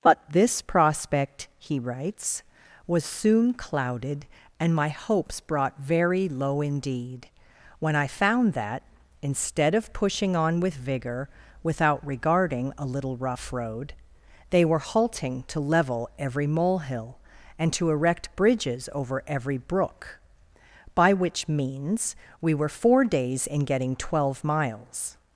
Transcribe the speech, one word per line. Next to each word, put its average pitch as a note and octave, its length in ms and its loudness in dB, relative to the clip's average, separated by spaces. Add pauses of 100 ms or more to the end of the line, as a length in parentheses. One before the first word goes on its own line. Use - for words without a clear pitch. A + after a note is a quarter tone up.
"But D#3+ 280 6
this G#3 320 2
prospect," D3+ 840 0 (120)
he - 200 -4
writes, B2+ 640 -6 (460)
"was E3+ 180 0
soon A3+ 480 2
clouded, C3+ 720 -4 (340)
and E3 140 2
my D#3 160 2
hopes - 500 -2
brought C#3 380 -2
very F3 500 0
low C#3 340 -2
indeed, C3 640 -4 (500)
when D#3 180 0
I C#3+ 120 2
found G#3+ 460 2
that, A2+ 280 -4 (400)
instead D3 540 0
of A3+ 180 -2
pushing G3 420 0
on E3 240 2
with F#3 140 0
vigor, B2+ 560 -6 (320)
without D3+ 440 2
regarding C#3+ 720 0
a C#3+ 60 -4
little C3 300 -4
rough B2 380 -6
road, A#2+ 400 -6 (560)
they F3 160 6
were D#3+ 140 2
halting C#3 720 -2
to D#3+ 100 -4
level C#3 580 0
every C#3+ 300 -2
molehill, D3+ 720 -2 (400)
and E3 140 2
to E3 180 0
erect D#3+ 440 0
bridges F#3 580 0
over C3+ 340 -4
every C#3 320 -4
brook, - 600 -4 (760)
by F3+ 180 6
which F3+ 340 -2
means C#3+ 680 -2 (260)
we D#3+ 140 2
were D3 140 0
four B3 340 4
days C3 420 0
in D3 200 0
getting C3 300 0
twelve C#3 480 -2
miles." D3 760 -4 (180)